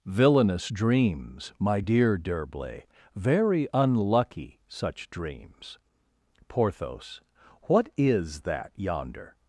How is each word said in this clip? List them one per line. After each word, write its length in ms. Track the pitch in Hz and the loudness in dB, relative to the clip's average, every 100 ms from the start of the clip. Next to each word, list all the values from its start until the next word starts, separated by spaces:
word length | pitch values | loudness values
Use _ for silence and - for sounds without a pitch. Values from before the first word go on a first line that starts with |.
| - | -4
Villainous 640 | 98 135 143 107 87 - | 4 6 6 4 2 -4
dreams, 800 | 98 113 127 117 73 58 64 - _ | -2 2 4 2 0 -10 -14 -18 _
my 220 | 101 101 | -2 0
dear 400 | 98 117 120 98 | 2 4 4 2
D'Herblay; 640 | 85 85 71 69 65 57 _ _ _ | -2 -4 -6 -8 -10 -10 _ _ _
very 520 | 101 101 170 220 175 139 | -4 0 2 2 0 0
unlucky, 840 | 131 135 120 101 117 123 - 65 _ _ | 2 2 2 4 2 0 -8 -14 _ _
such 420 | - 90 - - | -8 -8 -8 -14
dreams!" 720 | - 80 67 55 _ - - _ _ _ _ _ _ _ | -10 -10 -10 -18 _ -20 -20 _ _ _ _ _ _ _
"Porthos, 720 | 127 107 - 67 - - - _ _ - _ | 0 0 0 -10 -10 -16 -20 _ _ -20 _
what 300 | - 196 233 - | 0 0 2 0
is 440 | 139 110 82 76 | 2 2 -2 -8
that 320 | - 76 - | -6 -6 -8
yonder?" 640 | - 95 80 65 58 - _ | -8 -4 -4 -6 -12 -18 _